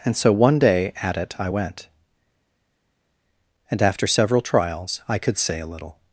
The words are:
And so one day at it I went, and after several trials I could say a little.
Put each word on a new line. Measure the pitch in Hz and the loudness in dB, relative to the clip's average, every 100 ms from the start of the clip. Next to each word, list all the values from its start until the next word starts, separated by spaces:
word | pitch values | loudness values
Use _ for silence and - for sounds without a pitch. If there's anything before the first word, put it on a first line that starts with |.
And | 127 113 | -4 2
so | 117 | 2
one | 104 123 151 | 6 4 6
day | 131 90 95 - | 4 2 -2 -4
at | 95 85 | -6 -4
it | 90 - | -8 -6
I | 95 | -4
went, | 98 92 - - _ _ _ _ _ _ _ _ _ _ _ _ _ _ _ _ _ _ | -4 -6 -10 -20 _ _ _ _ _ _ _ _ _ _ _ _ _ _ _ _ _ _
and | 107 | 2
after | 101 - 107 | 2 2 0
several | - 107 123 | 2 2 2
trials | - 120 85 82 92 - - | 2 0 0 -6 -10 -12 -6
I | 107 | -2
could | - 101 | -2 -2
say | - 82 | -4 -6
a | 80 | -8
little. | 82 80 - _ | -12 -14 -18 _